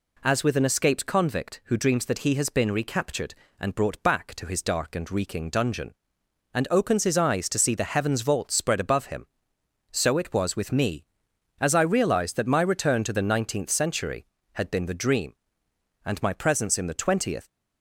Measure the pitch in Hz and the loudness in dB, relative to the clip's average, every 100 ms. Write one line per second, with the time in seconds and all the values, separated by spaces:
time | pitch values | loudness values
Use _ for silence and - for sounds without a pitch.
0 | _ _ 135 139 151 135 135 - 151 - | _ _ 0 2 4 4 2 4 2 2
1 | - 196 170 95 - - - 113 135 123 | 0 0 2 -2 -6 -16 -2 2 2 2
2 | - 123 147 139 143 - 110 104 113 - | 0 -2 0 0 0 0 2 0 -2 -4
3 | - - 82 - _ _ 98 104 104 - | -4 -8 -8 -10 _ _ -4 0 0 2
4 | 180 156 - - 85 92 - 85 78 87 | 0 0 -4 -12 -6 -4 -2 -2 -2 -6
5 | 85 98 98 87 80 110 120 101 60 _ | -4 -4 -2 -6 -2 0 0 -2 -8 _
6 | _ _ _ _ _ - 135 180 202 214 | _ _ _ _ _ -6 2 2 2 0
7 | 196 165 165 98 - 110 - 113 98 147 | 2 2 2 0 -2 0 0 0 -2 0
8 | 143 131 120 143 - - - 104 90 135 | 0 0 2 0 0 -2 0 0 2 0
9 | - 65 - _ _ _ _ _ _ - | 0 -12 -12 _ _ _ _ _ _ -2
10 | 120 147 180 107 92 - 101 131 123 76 | 0 0 0 -2 0 -2 -2 0 0 -4
11 | _ _ _ _ _ _ 143 170 165 233 | _ _ _ _ _ _ 2 4 4 2
12 | 208 92 87 - 117 147 180 185 156 120 | 2 2 0 -2 2 2 2 0 2 0
13 | 110 104 98 110 110 107 90 - 156 - | 0 0 2 0 0 -6 -4 -2 -2 -2
14 | 80 60 - _ _ - 98 95 87 87 | -6 -8 -12 _ _ -8 -2 -2 -2 -2
15 | 120 135 71 _ _ _ _ _ _ _ | 0 0 -2 _ _ _ _ _ _ _
16 | 98 101 101 90 160 147 104 - 90 80 | -6 -2 -2 0 0 0 0 -2 -2 -2
17 | - 190 - 64 - _ _ _ | 0 0 0 -6 -10 _ _ _